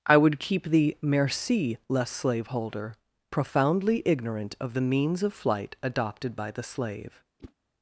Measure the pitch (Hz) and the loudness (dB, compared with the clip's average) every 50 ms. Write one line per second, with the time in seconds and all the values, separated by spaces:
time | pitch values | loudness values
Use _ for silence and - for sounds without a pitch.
0 | _ - 151 151 151 160 147 143 - - 196 180 - 156 160 160 151 147 - _ | _ 6 6 8 8 6 2 0 -4 -4 -4 -4 0 2 2 4 4 2 0 _
1 | - 147 143 143 139 131 - - - - 247 220 160 117 110 - _ - 131 131 | 0 2 2 2 2 0 -2 -6 -2 0 0 0 2 -2 -4 -6 _ -2 -2 -2
2 | 120 - - - - 135 120 113 113 - 131 120 113 110 - 107 104 113 113 _ | -2 -2 -6 -2 -2 0 0 0 -4 -4 -6 -6 -6 -4 -6 -8 -8 -8 -12 _
3 | _ _ _ _ _ _ - 156 139 - - 139 135 143 170 196 185 214 226 233 | _ _ _ _ _ _ -2 -2 -2 2 2 4 4 4 4 2 2 2 0 2
4 | - - 160 127 113 117 110 107 107 - - _ - 123 117 131 131 127 135 139 | 2 2 0 2 0 -4 -4 -4 -6 -8 -8 _ -10 -6 -2 -2 0 2 2 2
5 | 139 156 175 175 202 202 208 - - 131 107 101 101 - - _ - 131 123 131 | 2 0 0 -2 -2 -4 -4 -2 0 0 0 0 -4 -12 -12 _ -6 -4 -2 -2
6 | 117 104 101 - - 123 113 110 107 107 110 - 120 - - - 123 110 101 107 | -4 -4 -6 -6 -8 -8 -6 -6 -8 -8 -8 -10 -12 -8 -6 -6 -4 -4 -6 -8
7 | - - _ - _ _ _ _ - - _ _ _ _ _ _ | -12 -14 _ -20 _ _ _ _ -20 -20 _ _ _ _ _ _